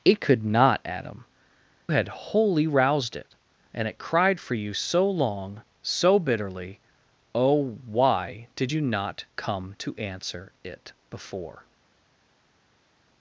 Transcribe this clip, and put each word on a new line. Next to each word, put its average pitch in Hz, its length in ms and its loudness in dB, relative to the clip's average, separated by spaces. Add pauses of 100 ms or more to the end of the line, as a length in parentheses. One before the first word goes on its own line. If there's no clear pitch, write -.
"It 208 160 6
could 117 240 2
not, 110 400 4
Adam; - 420 -8 (640)
had 113 200 2
wholly 190 580 0
roused 139 480 2
it, - 200 -14 (400)
and 110 120 -2
it - 120 -8
cried 180 420 2
for - 140 -4
you 104 180 -4
so 180 340 0
long, 104 540 -2 (220)
so 190 360 4
bitterly, 98 600 -4 (560)
oh, 131 500 2
why 113 720 0
did 135 180 -4
you 156 100 -2
not 101 440 -4 (100)
come 95 440 -6
to - 180 -8
answer 92 560 -10 (100)
it - 300 -14 (180)
before?" - 560 -12 (1500)